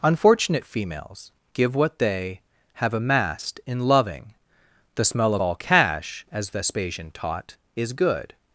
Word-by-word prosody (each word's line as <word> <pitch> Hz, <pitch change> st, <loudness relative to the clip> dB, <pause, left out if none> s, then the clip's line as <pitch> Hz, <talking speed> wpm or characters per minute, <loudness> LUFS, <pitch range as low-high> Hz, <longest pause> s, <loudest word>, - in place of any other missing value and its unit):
Unfortunate 165 Hz, -, +5 dB
females 90 Hz, -, -9 dB, 0.2 s
give 125 Hz, +1 st, +1 dB
what 155 Hz, +2 st, +1 dB
they 95 Hz, -2 st, -2 dB, 0.3 s
"have 115 Hz, -1 st, -2 dB
amassed 130 Hz, +5 st, 0 dB
in 125 Hz, -1 st, -5 dB
loving." 125 Hz, -4 st, +2 dB, 0.6 s
The -, -, 0 dB
smell 110 Hz, -2 st, +3 dB
of 100 Hz, -, 0 dB
all 90 Hz, -2 st, 0 dB
cash, -, -, +3 dB
as 105 Hz, -2 st, -5 dB
Vespasian 90 Hz, -5 st, -4 dB
taught, -, -, -8 dB, 0.2 s
is 115 Hz, +1 st, -3 dB
good. 175 Hz, +7 st, -1 dB
115 Hz, 135 wpm, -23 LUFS, 100-135 Hz, 0.6 s, Unfortunate